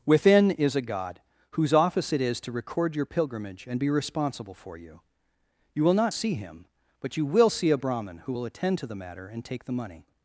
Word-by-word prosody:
Within 195 +6 +7
is 145 -5 0
a 140 - +1
god 95 -7 -7 0.3
whose 155 -1 0
office 175 +3 +4
it 150 -3 0
is 120 -2 -1
to 125 - -9
record 160 +7 -3
your 145 -1 -1
pilgrimage 110 - -5
and 125 0 -4
be 140 +1 0
responsible 145 - -3
for 85 - -16
you. 80 -2 -20 0.7
You 150 - 0
will 175 +3 +6
not 220 +2 +2
see 220 -3 -2
him, 90 -5 -13 0.3
but - - -8
you 155 - 0
will 220 +9 +6
see 170 -4 0
a 150 - +4
Brahmin 115 -10 -5
who 130 - -7
will 120 -1 -5
attend 185 +10 -2
to 140 - -8
the 110 -4 -11
matter 90 0 -12
and 115 +2 -11
take 125 -2 -9
the 130 - -9
money. 105 -11 -7
130 Hz, 225 wpm, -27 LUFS, 105-160 Hz, 0.7 s, Within